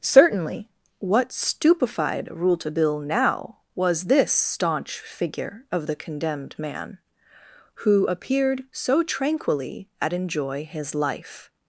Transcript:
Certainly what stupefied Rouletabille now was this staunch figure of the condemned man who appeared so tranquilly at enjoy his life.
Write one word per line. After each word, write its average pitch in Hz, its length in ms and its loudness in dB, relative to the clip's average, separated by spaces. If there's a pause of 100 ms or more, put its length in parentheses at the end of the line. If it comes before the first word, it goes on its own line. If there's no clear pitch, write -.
Certainly 185 640 6 (320)
what 202 320 0
stupefied - 1000 0
Rouletabille 160 680 2
now 160 600 -2 (160)
was 180 300 0
this 180 260 4
staunch - 680 -2
figure 175 720 -6
of 156 160 -2
the 151 80 -4
condemned 147 640 -6
man 143 400 -8 (800)
who 202 300 4
appeared 262 680 -2
so 302 300 0
tranquilly 226 840 -2 (140)
at 156 100 0
enjoy 151 580 -4
his 151 240 -8
life. - 560 -4 (180)